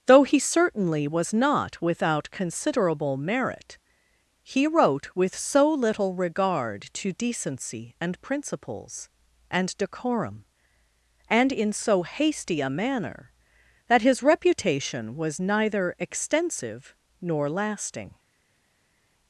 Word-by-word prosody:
Though 265 +2 +12
he 285 +2 +4
certainly 200 - +2
was 170 +5 -2
not 275 +6 +1
without 160 -3 0
considerable 170 - -1
merit, 255 - -3 0.7
he 270 +3 +1
wrote 305 - +3
with 185 0 0
so 285 +1 +4
little 220 -10 0
regard 175 - -2
to 195 -2 -4
decency 140 - -6
and 175 +2 -4
principles, 280 +2 -8 0.4
and 180 0 -1
decorum, 200 - -4 0.8
and 245 +6 +5
in 215 -4 -1
so 200 -3 +2
hasty 270 - -1
a 135 -1 -2
manner, 245 - -4 0.6
that 240 -1 +6
his 260 -3 +4
reputation 165 - +2
was 160 +1 -4
neither 205 -1 0
extensive 175 - -3 0.3
nor 155 -5 -2
lasting. 205 +5 -5
195 Hz, 105 wpm, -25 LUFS, 160-255 Hz, 0.8 s, Though